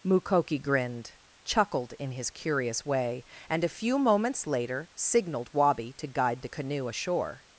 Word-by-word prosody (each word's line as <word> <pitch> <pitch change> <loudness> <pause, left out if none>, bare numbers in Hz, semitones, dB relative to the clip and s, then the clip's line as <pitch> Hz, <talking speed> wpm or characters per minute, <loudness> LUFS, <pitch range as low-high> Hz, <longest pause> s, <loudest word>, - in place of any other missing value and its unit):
Mukoki 185 -5 +3
grinned, 125 -4 -1 0.3
chuckled 125 - +1
in 140 -2 -6
his 125 -1 -3
curious 125 -7 -1
way, 125 -4 -1 0.2
and 160 +1 0
a 170 - +3
few 245 +9 0
moments 235 - +3
later 130 +3 -2
signaled 170 - +1
Wabi 140 -5 +3
to 150 +2 -9
guide 125 -2 0
the - - -8
canoe 140 -2 -5
ashore. 175 +9 -3
140 Hz, 150 wpm, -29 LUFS, 125-170 Hz, 0.3 s, Mukoki